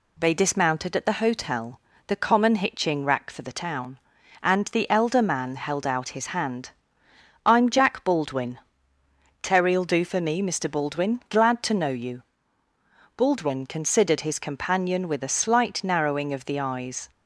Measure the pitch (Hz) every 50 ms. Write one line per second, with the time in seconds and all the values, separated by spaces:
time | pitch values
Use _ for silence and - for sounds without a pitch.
0 | _ _ _ - 165 165 165 - 196 185 - 196 180 160 160 160 - 180 - -
1 | - 208 208 - 226 226 233 - - - 131 117 113 117 131 _ _ _ _ _
2 | _ - 202 - - - 233 208 214 226 226 196 185 - - - - 170 151 143
3 | 139 143 139 - - - - - 123 127 - - - 175 156 131 123 127 135 _
4 | _ _ _ _ _ _ - - - 170 190 196 202 - - 226 - - 202 220
5 | 226 240 - 254 220 190 147 131 127 127 131 131 - - 147 143 - 139 127 127
6 | 127 - - 139 - - - 180 156 131 123 123 127 - _ _ _ _ _ _
7 | _ _ _ - - _ _ _ _ - 233 240 247 240 - 262 269 - - -
8 | _ 185 180 160 151 - 139 131 123 120 123 - _ _ _ _ _ _ _ _
9 | _ _ _ _ _ _ _ _ - - 190 185 180 180 180 185 180 165 175 170
10 | 175 - - 185 170 156 156 180 202 185 160 - - 151 147 147 143 147 143 160
11 | 180 208 240 247 _ _ - 214 226 233 240 233 - - 226 190 160 139 131 120
12 | 117 123 123 123 - _ _ _ _ _ _ _ _ _ _ _ _ _ _ _
13 | - _ _ - 240 277 285 233 156 147 131 131 135 - - 160 156 - - 226
14 | 208 165 156 147 - 156 147 - - 160 143 - - - 185 185 185 180 180 185
15 | 185 170 151 127 - - - - - 220 226 240 240 - - - - 185 180 170
16 | 151 147 143 143 147 143 139 131 - - 143 143 139 135 127 127 127 127 127 -
17 | - - _ _ _